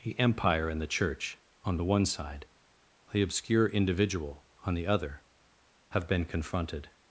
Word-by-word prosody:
The 110 - -6
empire 100 -10 +4
and 80 0 -3
the 80 - -4
Church, - - -1 0.3
on 90 - -1
the 85 - -2
one 100 +1 +4
side, 75 -6 -4 0.6
the 105 - +2
obscure 110 +4 +3
individual, 95 -7 0 0.2
on 90 - 0
the 85 0 -3
other, 75 -8 0 0.7
have 90 -4 -1
been 90 -2 +1
confronted. 80 -2 -4
90 Hz, 150 wpm, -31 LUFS, 80-100 Hz, 0.7 s, empire